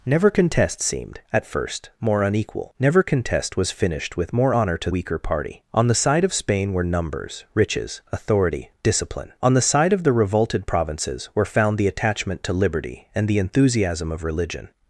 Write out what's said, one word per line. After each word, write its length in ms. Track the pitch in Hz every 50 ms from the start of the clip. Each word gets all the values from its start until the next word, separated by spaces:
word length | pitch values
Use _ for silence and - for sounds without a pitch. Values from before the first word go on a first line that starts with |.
| _
Never 280 | 123 139 165 196 208
contest 500 | - - 180 165 - 135 101 82 - -
seemed, 380 | - - - 65 60 50 52 - _ _
at 140 | - 110 -
first, 460 | - - 71 60 - - - - - _ _
more 220 | 117 110 104 104 101
unequal; 500 | 101 101 107 104 - - - 50 - _ _
never 240 | 123 143 170 190 185
contest 520 | - 160 131 117 - - 73 - - -
was 140 | - 92 -
finished 480 | - - 107 90 80 71 - - -
with 160 | - 85 - -
more 180 | 120 127 135
honor 280 | 110 120 110 92 82
to 120 | 80 -
weaker 320 | - 87 90 87 - 82 80
party. 420 | - - 85 76 71 - - - _ _ -
On 100 | 110 117
the 80 | 120 113
side 300 | - - 143 139 165 180
of 100 | 185 -
Spain 400 | - - - 104 98 98 101 95
were 80 | 90
numbers, 640 | 90 87 87 87 82 78 71 - 50 - - - - _ _
riches, 480 | 110 104 - - - 53 - - - _ _
authority, 600 | - - - - 110 101 92 85 73 67 62 - _ _
discipline: 500 | - 113 - - 87 - - 67 - - - _ -
on 100 | 127 131
the 80 | 131
side 320 | 120 - - 147 156 185 208
of 80 | 190
the 100 | 170 151
revolted 540 | 123 117 107 95 101 107 117 - - 101 92
provinces 640 | - - 87 80 78 78 78 - - 65 62 - - _
were 100 | 104 -
found 320 | - - 120 107 107 107
the 80 | 104 104
attachment 560 | 98 - - - 110 101 - - 98 90 -
to 120 | - - 90
liberty 540 | 92 98 90 78 78 - - 62 - _ _ _
and 140 | 104 107
the 100 | 104 107
enthusiasm 760 | 104 92 92 - 135 139 131 117 113 98 87 85 80 85 80
of 120 | 80 80 78
religion. 460 | 80 80 80 87 82 - 64 53 - _ _ _